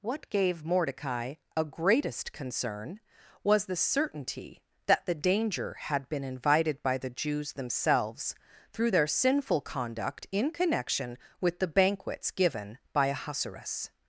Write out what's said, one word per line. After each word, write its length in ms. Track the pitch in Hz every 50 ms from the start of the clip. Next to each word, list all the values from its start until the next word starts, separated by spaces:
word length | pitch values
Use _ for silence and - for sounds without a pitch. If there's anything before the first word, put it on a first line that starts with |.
What 280 | - 214 269 302 - _
gave 360 | - 202 196 180 175 165 147
Mordecai 680 | 160 175 185 170 147 127 - - 139 123 120 117 127 151 _ _ _ _
a 80 | 160 160
greatest 720 | 151 - - 160 185 220 285 - 151 120 - - - -
concern, 680 | - 147 127 - - - 113 104 104 107 131 190 220 _ _ _ - - - - _ _
was 220 | 202 208 208 196
the 100 | - 185
certainty 880 | 170 - - - 277 311 - - 156 135 - - - 92 69 - - _ _ _ _ _
that 180 | - 185 - _
the 80 | - 170
danger 640 | 151 143 180 190 214 226 220 175 139 113 95 90
had 340 | - - - 151 139 135 _
been 140 | 151 139 139
invited 580 | 131 131 127 - 151 147 160 160 160 139 -
by 160 | - 135 131
the 120 | 135 - 127
Jews 420 | 123 - - 151 147 147 147 - -
themselves, 800 | - 131 120 - - - 165 143 127 110 110 113 - - - - - _ - - - - _ -
through 180 | - 226 233
their 160 | 196 170 151
sinful 540 | 151 - - - 262 269 285 - - 185 147
conduct 640 | - - - 139 123 117 113 110 98 123 - - - -
in 200 | - 196 240 311
connection 680 | 320 - 370 349 240 135 123 - - - 131 123 120 - - - _ _
with 180 | - 175 175 _
the 80 | 185
banquets 640 | 170 - 196 185 190 202 196 - - - - - -
given 460 | - - 185 165 127 110 101 101 113 - _ _ _
by 140 | 147 139
Ahasuerus. 840 | 139 139 131 - - 143 - - 110 92 - - - - - - - _ _ _